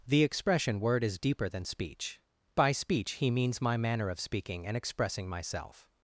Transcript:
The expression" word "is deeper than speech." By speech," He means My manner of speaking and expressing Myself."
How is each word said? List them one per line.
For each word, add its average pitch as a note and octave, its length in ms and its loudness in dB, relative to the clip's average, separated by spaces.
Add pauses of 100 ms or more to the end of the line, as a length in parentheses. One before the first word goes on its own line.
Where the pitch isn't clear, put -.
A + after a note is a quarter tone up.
The D3 160 6
expression" D3 560 2
word A#2 240 2
"is G2 160 -2
deeper C3+ 280 0
than F#2 160 -6
speech." - 580 -8 (340)
By C#3+ 160 6
speech," C3+ 400 0 (120)
He C3 60 4
means B2 320 2
My A#2+ 160 2
manner A2+ 320 0
of F2+ 100 -4
speaking F#2 460 -4
and G#2 100 -4
expressing G#2 540 -4
Myself." - 640 -8 (140)